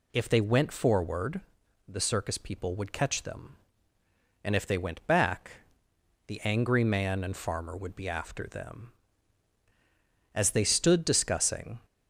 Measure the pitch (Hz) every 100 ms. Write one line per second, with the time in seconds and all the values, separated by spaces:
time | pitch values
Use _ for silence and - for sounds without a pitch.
0 | _ 120 - 117 104 120 151 - 135 101
1 | 87 85 110 190 - _ _ _ - 95
2 | - 107 - - - - 92 92 101 -
3 | 139 - - - - - _ _ _ _
4 | _ _ _ _ 104 101 - 95 90 80
5 | - 170 98 90 - - _ _ _ _
6 | _ _ - 104 107 110 120 123 113 101
7 | 95 95 92 95 - 82 85 90 98 -
8 | 92 82 - - - - - - 113 _
9 | _ _ _ _ _ _ _ _ _ _
10 | _ _ _ - 104 113 104 - 170 175
11 | 160 - - 82 - 82 - 117 _ _